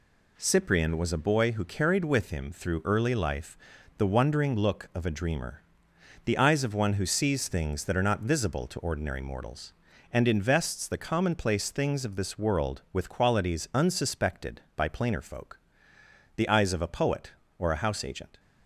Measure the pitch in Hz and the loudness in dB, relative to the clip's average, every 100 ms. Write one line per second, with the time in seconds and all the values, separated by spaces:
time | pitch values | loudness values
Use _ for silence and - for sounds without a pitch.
0 | _ _ _ _ - 190 185 87 80 82 | _ _ _ _ 2 2 4 2 4 0
1 | 85 82 87 107 117 113 87 - 151 196 | 0 0 2 2 2 0 -6 0 2 2
2 | 160 131 - 76 69 85 85 82 90 104 | 2 2 2 -8 -8 -8 -2 -2 2 2
3 | 120 120 78 71 - - - - - - | 2 0 0 -2 -8 -18 -20 -20 -20 -2
4 | 101 107 143 151 143 113 104 92 - 90 | 2 4 4 2 0 2 2 0 -8 -6
5 | 85 76 87 76 62 - _ _ _ _ | -4 -2 -2 -2 -6 -12 _ _ _ _
6 | - - - 117 139 156 127 104 104 101 | -20 -8 -2 4 4 4 0 0 2 2
7 | 92 - 143 139 - 90 78 73 - 92 | 0 0 0 -2 -2 -2 -2 -2 -2 0
8 | 101 104 107 156 104 73 60 - 85 76 | 2 0 0 0 0 -4 -8 -6 -4 -4
9 | 76 65 67 65 57 64 - _ _ - | -4 -6 -6 -8 -10 -14 -18 _ _ -20
10 | - 120 120 107 98 151 - - - - | -4 2 4 4 4 2 2 -6 -6 -6
11 | - 160 185 165 120 101 - - 143 143 | -2 0 0 0 0 0 -2 -2 -2 -2
12 | 123 95 92 - 107 90 69 69 _ 92 | -4 -4 -6 -2 0 2 0 -4 _ -4
13 | - - 123 113 90 80 - 123 180 - | -4 0 2 4 0 -2 -2 2 2 0
14 | 143 - 98 - 64 57 _ - 78 - | -4 0 -2 -2 -12 -12 _ -2 -2 0
15 | 123 80 - 65 - - _ _ _ - | -2 -2 -6 -14 -14 -20 _ _ _ -20
16 | - - _ - 110 107 98 90 82 - | -20 -20 _ -4 2 4 4 0 -4 0
17 | 156 - - - _ _ 85 78 110 104 | 0 0 -6 -20 _ _ -2 0 -2 -2
18 | 64 - - _ _ _ | -6 -10 -14 _ _ _